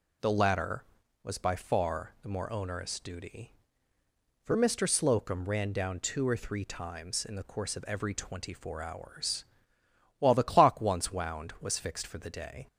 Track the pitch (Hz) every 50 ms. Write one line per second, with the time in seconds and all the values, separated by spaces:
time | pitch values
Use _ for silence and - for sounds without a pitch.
0 | _ _ _ _ - 107 107 101 104 98 95 90 82 92 98 - - - - _
1 | _ _ _ _ _ - 98 - - 92 90 - - - 123 101 87 82 82 80
2 | 82 - - - - 104 101 92 90 - 110 104 98 90 90 87 90 - - -
3 | - 98 87 90 - - - - 117 - - _ _ _ _ _ _ _ _ _
4 | _ _ _ _ _ _ _ _ _ - - 220 240 226 - - 196 170 - -
5 | 160 143 120 101 - - 95 90 90 98 104 107 101 101 98 101 92 92 95 110
6 | - - - 147 135 127 120 107 - - 107 104 98 - - - 87 85 85 80
7 | 80 90 90 - - - 107 95 90 - - 110 101 101 - 98 92 - 104 98
8 | 107 104 98 - - - 98 90 - - 87 - - 85 82 80 80 82 82 90
9 | - - - - - - - - - _ _ _ _ _ _ _ _ _ _ _
10 | _ _ _ _ 147 131 120 127 120 - - 180 156 131 - - 110 104 92 90
11 | - - 95 90 85 80 82 78 80 - - - - 101 - - - 82 - -
12 | - - - 85 - 87 82 87 78 - - - 135 - _